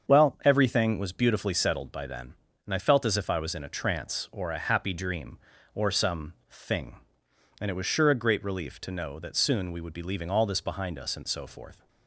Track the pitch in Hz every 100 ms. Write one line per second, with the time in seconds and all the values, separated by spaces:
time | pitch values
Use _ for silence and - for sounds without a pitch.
0 | - 143 147 - 143 139 131 120 113 104
1 | 95 - 120 107 101 87 92 73 67 73
2 | 69 62 62 - _ _ - 95 - 139
3 | 117 98 98 85 80 82 71 - 107 82
4 | 62 - - 107 87 80 - 110 98 90
5 | 92 87 62 - _ - _ 101 104 -
6 | 98 82 78 - _ - - 92 62 -
7 | _ _ _ _ _ - 104 92 92 -
8 | 151 131 113 107 98 95 71 - - 92
9 | 78 76 80 - - 117 90 85 82 82
10 | 85 95 85 101 110 95 - 85 92 76
11 | 64 - 67 76 67 - 60 - _ _